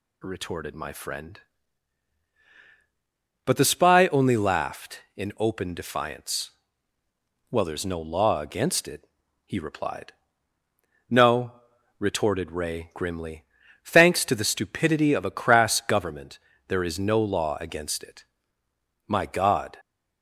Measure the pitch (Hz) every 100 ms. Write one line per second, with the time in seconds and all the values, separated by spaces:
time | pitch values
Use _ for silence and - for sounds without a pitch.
0 | _ _ 92 90 - 87 76 73 71 -
1 | - 69 80 104 _ _ _ _ _ _
2 | _ _ _ _ _ - - _ _ _
3 | _ _ _ _ - 127 135 - 180 180
4 | 185 139 131 117 101 87 69 - - -
5 | _ - 98 - 110 107 90 87 - 76
6 | 73 65 - - - _ _ _ _ _
7 | _ _ _ _ _ 120 87 76 95 87
8 | 80 82 107 80 73 85 147 - - 73
9 | _ _ _ _ _ 101 76 - - -
10 | - _ _ _ _ _ _ _ _ _
11 | _ 123 120 120 120 - _ _ _ _
12 | 101 - 110 92 85 85 85 82 82 -
13 | 87 85 80 78 _ _ _ _ - 170
14 | 170 175 - 110 107 - 104 - 165 156
15 | 151 120 95 - - 117 110 - - 104
16 | 87 73 67 - _ _ - 95 87 82
17 | 98 110 107 92 78 71 82 78 73 -
18 | - - _ _ _ _ _ _ _ _
19 | - 104 78 92 98 85 65 - _ _
20 | _ _